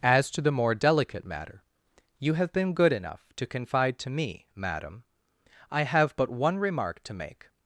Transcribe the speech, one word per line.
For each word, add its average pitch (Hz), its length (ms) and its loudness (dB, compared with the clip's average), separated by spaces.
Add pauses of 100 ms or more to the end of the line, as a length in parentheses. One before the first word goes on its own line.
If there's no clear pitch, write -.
As 131 280 6
to - 100 -4
the 147 100 2
more 117 240 0
delicate 143 500 2
matter 80 380 -10 (580)
you 151 140 0
have 175 180 -2
been 185 220 0
good 170 180 6
enough 87 280 -6 (140)
to 127 120 -6
confide 131 500 -2
to - 120 -10
me, 131 360 -6 (100)
madam, 90 480 -8 (680)
I 147 120 0
have 151 320 2
but 131 140 0
one 147 300 0
remark 151 460 -4
to 107 100 -10
make. 78 320 -12 (180)